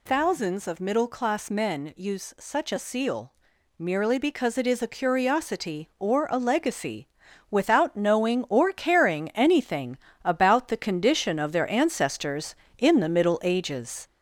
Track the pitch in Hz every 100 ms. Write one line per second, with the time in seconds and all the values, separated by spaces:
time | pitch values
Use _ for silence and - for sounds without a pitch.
0 | - 269 330 320 196 190 190 165 185 220
1 | 240 - 226 208 - 208 220 151 147 -
2 | 190 196 - - - 285 311 190 - 247
3 | 269 117 117 _ _ _ _ _ 170 190
4 | 214 262 294 - 240 240 247 247 233 -
5 | 262 262 254 302 - 190 180 151 160 _
6 | 196 262 302 254 240 311 285 - 147 107
7 | - _ _ - _ 202 196 233 339 208
8 | 208 214 220 240 226 214 370 - 311 349
9 | 247 151 160 - 294 349 - 151 123 127
10 | _ _ 170 170 190 240 - 226 - 180
11 | 208 302 - 156 151 165 - 220 330 -
12 | 143 - 147 143 - - _ _ 262 320
13 | 160 170 175 170 180 180 175 135 113 -
14 | - _